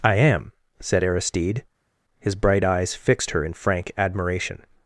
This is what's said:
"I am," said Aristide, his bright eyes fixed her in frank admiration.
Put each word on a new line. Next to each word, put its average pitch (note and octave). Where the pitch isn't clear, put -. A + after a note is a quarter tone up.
"I G#2+
am," A2
said F#2
Aristide, F2+
his G2+
bright G2
eyes F#2
fixed -
her D#2
in D#2+
frank F2+
admiration. F2+